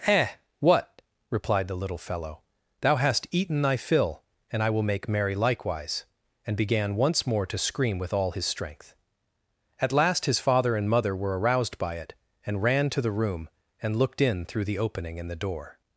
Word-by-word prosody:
"Eh, 200 -8 +6 0.3
what," - - +4 0.3
replied 95 -3 0
the 95 -1 -5
little 90 -2 -5
fellow, 80 -3 -7 0.4
"thou 150 - +5
hast 135 -3 +2
eaten 175 -5 0
thy 135 -2 +3
fill, 115 - +1 0.3
and 110 - -1
I 110 - +2
will 110 0 +1
make 100 -2 -2
merry 105 -2 0
likewise," 100 -9 -1 0.4
and 105 - -2
began 105 -1 0
once 140 +7 +3
more 105 -6 0
to - - -5
scream 115 -9 0
with 90 +2 -5
all 95 -3 +1
his 90 0 -3
strength. - - -5 0.9
At 130 0 +1
last 160 +6 +4
his 135 -5 +4
father 125 -3 +3
and 105 -1 -1
mother 110 -4 +2
were 95 -1 -2
aroused 120 0 +1
by 85 -3 -3
it, 80 -2 -11 0.3
and 105 -1 -3
ran 135 +5 +3
to 140 - -1
the 115 -2 0
room 100 -7 -3 0.3
and 110 0 -2
looked 130 +2 +1
in 95 -11 +2
through 105 +1 -3
the 105 -1 -3
opening 85 -6 -4
in 85 - -8
the 85 0 -7
door. 95 +1 -7
105 Hz, 190 wpm, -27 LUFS, 95-125 Hz, 0.9 s, Eh